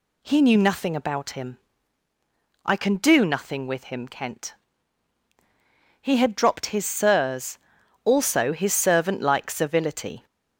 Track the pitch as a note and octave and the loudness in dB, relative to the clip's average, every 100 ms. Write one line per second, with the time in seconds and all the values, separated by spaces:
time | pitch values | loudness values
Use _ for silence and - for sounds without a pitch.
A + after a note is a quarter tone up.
0 | _ _ - D4 C4+ G#3+ G3 F#3+ F#3 D#3 | _ _ -2 4 6 6 4 0 -6 -6
1 | D3+ C#3+ - C#3+ B2+ B2+ _ _ _ _ | -6 -6 -8 -12 -12 -14 _ _ _ _
2 | _ _ _ _ _ _ - G3 G3 G3 | _ _ _ _ _ _ -4 -2 0 2
3 | C#4+ D#4+ F#3 C#3+ - C#3 C3 C3 - B2+ | 6 6 4 0 -4 -8 -6 -8 -8 -10
4 | B2 - B2+ A2+ - - _ _ _ _ | -10 -10 -12 -10 -16 -18 _ _ _ _
5 | _ _ _ _ _ _ _ _ _ _ | _ _ _ _ _ _ _ _ _ _
6 | - B3+ B3 G3+ A#3 - - G#3 - - | -2 2 2 2 0 0 -6 -6 -6 0
7 | G#3 F#3+ C3 C3 - - _ _ _ _ | 2 2 0 -4 -10 -14 _ _ _ _
8 | - C#4 - - A#2+ D#3 G3 - F#3+ E3+ | 0 2 2 0 0 -2 -2 0 2 2
9 | E3 G3 C#3+ C#3 - - D3+ E3 D#3 - | 0 -2 0 0 -2 -4 -2 0 -2 -8
10 | - - _ _ _ | -12 -14 _ _ _